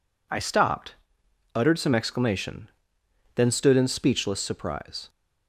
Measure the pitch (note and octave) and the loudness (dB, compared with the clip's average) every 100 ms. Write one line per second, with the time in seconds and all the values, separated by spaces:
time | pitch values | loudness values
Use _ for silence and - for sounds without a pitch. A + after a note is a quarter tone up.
0 | _ _ _ G#2+ - G#3+ D3 - - - | _ _ _ -8 -2 2 2 0 -10 -20
1 | _ _ _ _ _ A2+ C#3+ E3 D#3+ A#2 | _ _ _ _ _ 0 2 2 2 0
2 | - - B2 F#2+ - - G#2+ _ _ _ | 0 -4 -2 -2 -6 -12 -18 _ _ _
3 | _ _ _ - A#2+ - C#3+ C3 B2+ - | _ _ _ 0 0 4 4 4 2 0
4 | C#3 A#2+ - G2 - G#2 F2+ C#2+ - - | 0 0 -2 -6 -6 -8 -6 -8 -10 -16
5 | - _ _ _ | -18 _ _ _